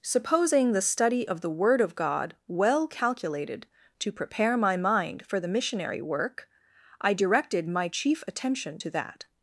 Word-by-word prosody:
Supposing 285 0 +3
the 195 -3 +2
study 235 +3 +2
of 185 -4 -4
the 170 - -3
word 205 +11 +3
of 190 -7 +1
God 160 - -2
well 230 - +2
calculated 235 - -4 0.3
to 205 - -2
prepare 225 +4 0
my 195 -5 +3
mind 190 +2 0
for 200 - -1
the 175 - -6
missionary 235 +8 -2
work, - - -4 0.5
I 200 - +3
directed 195 - +2
my 180 0 -1
chief 285 - 0
attention 265 +1 -4
to - - -8
that. - - -6
215 Hz, 160 wpm, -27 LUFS, 180-250 Hz, 0.5 s, Supposing